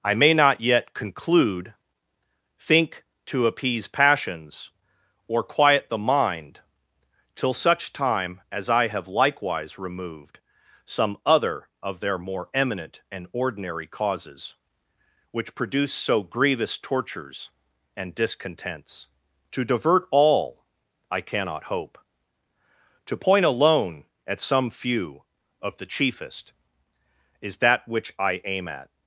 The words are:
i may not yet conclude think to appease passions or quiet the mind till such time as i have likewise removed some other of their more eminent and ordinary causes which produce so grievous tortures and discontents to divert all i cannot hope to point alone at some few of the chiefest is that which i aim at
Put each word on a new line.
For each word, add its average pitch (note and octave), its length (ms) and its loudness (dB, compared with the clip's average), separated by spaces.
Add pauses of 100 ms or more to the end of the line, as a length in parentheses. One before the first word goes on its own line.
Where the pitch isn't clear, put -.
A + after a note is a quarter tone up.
i G#2 120 2
may D3 180 6
not C#3+ 280 4
yet A#2+ 340 2
conclude G#2+ 760 0 (840)
think D#3+ 440 2 (240)
to B2 180 0
appease A#2 420 -2
passions G2+ 840 0 (560)
or A2+ 160 0
quiet C#3+ 460 2
the A#2 80 -2
mind G#2 640 -2 (720)
till C3 180 0
such - 400 0
time G2 480 -2 (100)
as G2 160 -6
i A#2+ 200 2
have G2+ 200 -6
likewise F#2+ 680 -2
removed F2+ 640 -10 (460)
some G#2 380 -2
other A2+ 440 2 (160)
of G2 160 -6
their G2+ 180 -2
more F2+ 340 -6
eminent A2+ 500 -4 (100)
and F2+ 200 -12
ordinary G2 540 -4
causes F2+ 720 -6 (720)
which - 260 -6
produce C3+ 380 -2
so A2+ 300 0
grievous A#2 560 -2
tortures F2 720 -8 (440)
and F#2 200 -10
discontents F2+ 920 -6 (460)
to C3 120 -4
divert D#3 460 2
all C#3 540 4 (480)
i F#2 80 -2
cannot F#2 440 -4
hope F2 340 -6 (1080)
to - 120 -4
point G3 260 4
alone B2+ 640 2 (200)
at G2 140 -6
some C3 300 0
few F#2+ 540 -4 (380)
of G2+ 160 -6
the - 80 -12
chiefest - 680 -6 (880)
is G2+ 160 -10
that A#2+ 280 4
which A2+ 300 -4
i F#2+ 280 -2
aim F#2+ 240 -6
at C#2 220 -12 (180)